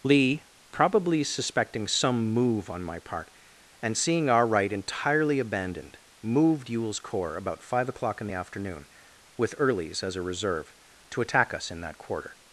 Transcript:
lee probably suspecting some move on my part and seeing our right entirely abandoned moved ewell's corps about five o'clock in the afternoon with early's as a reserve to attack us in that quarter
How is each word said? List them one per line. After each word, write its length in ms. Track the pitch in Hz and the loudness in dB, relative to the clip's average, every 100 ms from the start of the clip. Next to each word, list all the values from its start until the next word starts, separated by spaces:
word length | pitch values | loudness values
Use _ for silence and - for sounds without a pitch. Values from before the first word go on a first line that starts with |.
lee 400 | 135 143 131 147 - - - | 6 4 4 0 -8 -20 -14
probably 520 | - 165 214 175 160 | 2 4 4 2 0
suspecting 640 | 139 - - - 113 117 104 | 0 -4 -2 0 0 -4 -2
some 460 | - 139 120 110 | 0 2 2 2
move 360 | 113 123 110 92 | 2 2 2 -4
on 140 | 90 | -8
my 160 | 87 82 | -6 -8
part 300 | - 85 80 - - - - - | -8 -8 -8 -18 -20 -20 -20 -6
and 140 | 113 | -4
seeing 340 | 110 - 170 147 | 0 0 2 4
our 180 | 117 120 | 4 6
right 260 | 107 101 | 4 2
entirely 640 | 101 - - 143 151 151 139 | -2 -6 -2 2 2 2 0
abandoned 580 | 113 98 92 82 67 - - - | 0 -2 -4 -6 -12 -20 -20 -10
moved 480 | 110 127 160 156 117 | 0 4 4 4 -2
ewell's 300 | 117 113 104 | -4 -4 -6
corps 380 | - 104 85 82 | -4 -4 -2 -4
about 240 | 95 80 | -6 -6
five 240 | - 123 127 | -2 0 0
o'clock 320 | - 120 - | -4 -4 -4
in 80 | |
the 80 | 104 | -6
afternoon 540 | 92 87 - 98 82 - - - - - - | -6 -6 -8 -8 -8 -14 -20 -20 -20 -16 -2
with 180 | 113 - | -2 2
early's 440 | 139 104 78 87 | 0 2 -4 -6
as 140 | 95 92 | -4 -4
a 60 | |
reserve 520 | 90 87 101 82 76 - - - - | -4 -2 -2 -2 -6 -18 -20 -20 -8
to 100 | - | -4
attack 320 | 113 135 120 | 2 2 2
us 180 | 80 - | -2 -8
in 100 | 85 | -8
that 180 | 82 - | -10 -10
quarter 380 | - 85 - - - | -6 -6 -6 -18 -20